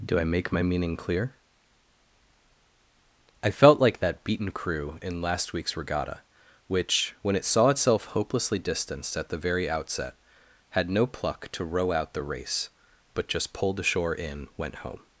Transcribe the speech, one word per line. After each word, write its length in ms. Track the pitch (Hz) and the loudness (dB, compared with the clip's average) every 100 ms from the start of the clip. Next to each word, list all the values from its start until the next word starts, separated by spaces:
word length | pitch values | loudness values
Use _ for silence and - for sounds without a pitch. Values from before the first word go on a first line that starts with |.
Do 140 | 101 90 | 2 0
I 60 | |
make 280 | 82 87 - | 2 0 0
my 120 | 87 | 0
meaning 340 | 90 90 85 82 | 2 2 0 -4
clear? 380 | - 87 123 - _ _ _ _ _ _ _ _ _ _ _ _ _ _ _ _ _ _ _ _ | -2 -2 -2 -8 _ _ _ _ _ _ _ _ _ _ _ _ _ _ _ _ _ _ _ _
I 80 | 107 | -4
felt 280 | - 143 151 | 8 8 10
like 200 | 127 - | 4 4
that 240 | 90 80 | -2 -2
beaten 280 | - - 95 | -4 -2 -4
crew 460 | - 92 78 73 80 | -4 -4 -4 -4 -8
in 200 | 92 87 | -8 -4
last 320 | 87 87 - | -2 -2 -2
week's 240 | 87 - - | -2 -4 -6
regatta, 440 | 73 76 67 - _ _ - - _ | -2 -2 -2 -10 _ _ -20 -20 _
which, 480 | 92 87 - - - | 0 2 0 -2 -4
when 140 | 104 | 0
it 100 | 98 | 0
saw 240 | - 110 123 | 2 6 6
itself 360 | 139 - 107 | 4 4 2
hopelessly 540 | - 110 104 123 - 98 | 2 -4 -2 -2 0 -2
distanced 560 | 87 80 - 71 - 82 | -2 -4 -4 -6 -6 -6
at 120 | - | -6
the 80 | 85 | -4
very 320 | 87 90 90 | -2 -2 -2
outset, 460 | 80 - - 64 - _ - _ _ _ | -4 -4 -6 -6 -12 _ -20 _ _ _
had 200 | 95 90 | -2 0
no 160 | 98 | 2
pluck 440 | 123 - 85 - - | 0 0 -6 -6 -12
to 140 | - | -8
row 260 | 85 87 90 | -4 0 2
out 220 | 82 78 | 0 -2
the 100 | - | -6
race, 460 | 71 67 65 - - _ _ _ _ | -6 -8 -6 -6 -6 _ _ _ _
but 140 | - - | -6 -4
just 260 | 95 - | -4 -4
pulled 260 | - 98 95 | -2 -2 -2
ashore 360 | 87 92 85 | -2 0 -2
in 320 | 80 80 71 67 - | -4 -6 -10 -12 -8
went 180 | 78 | -8
home. 260 | - - 78 _ _ | -8 -12 -12 _ _